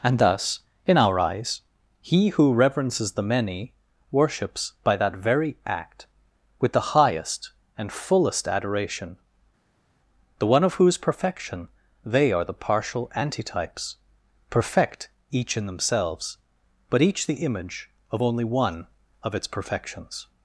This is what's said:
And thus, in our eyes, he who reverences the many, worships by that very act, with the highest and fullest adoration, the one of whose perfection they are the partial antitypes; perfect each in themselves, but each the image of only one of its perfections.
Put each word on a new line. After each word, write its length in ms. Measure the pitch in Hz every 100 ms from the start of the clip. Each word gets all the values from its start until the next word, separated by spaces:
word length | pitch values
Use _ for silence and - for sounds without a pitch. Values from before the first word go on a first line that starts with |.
And 160 | 123 123
thus, 400 | 104 98 - - _ _
in 120 | - 175
our 220 | 107 92
eyes, 420 | 82 98 131 - _ _ _ _
he 280 | - 175 208
who 240 | - 143
reverences 600 | 117 131 143 131 - 107
the 80 | -
many, 520 | 101 123 107 90 113 _ _ _ _
worships 640 | 135 151 - 101 - - _
by 140 | 107 101
that 180 | 101
very 420 | 92 107 139 156 -
act, 420 | - 90 80 - - _ _ _ _ _
with 140 | 123
the 220 | 123 -
highest 580 | 151 139 80 - - - _ _ -
and 140 | 101
fullest 560 | - - 190 135 - -
adoration, 720 | 98 101 101 101 - 90 92 _ _ _ _ _ _ _ _ _ _ _ _
the 80 | 107
one 160 | 135
of 120 | 180
whose 220 | - 180 175
perfection 680 | - - 185 - - 87 - _ _ _
they 260 | 113 123 143
are 140 | 90
the 80 | 85
partial 580 | - - 107 - 123 123
antitypes; 800 | - 143 - 101 92 82 - - - _ _ _ _ _
perfect 600 | 120 - - 147 - - _ _
each 260 | 127 117 117
in 80 |
themselves, 720 | 101 90 - 113 87 82 - - _ _ _ _ _
but 120 | 123
each 260 | 180 - -
the 160 | 147
image 460 | 160 104 87 - - _ _
of 120 | 110
only 220 | 120 120
one 420 | 113 127 123 82 - _ _ _
of 100 | 113
its 140 | 98 -
perfections. 800 | - - 98 - - 82 - - _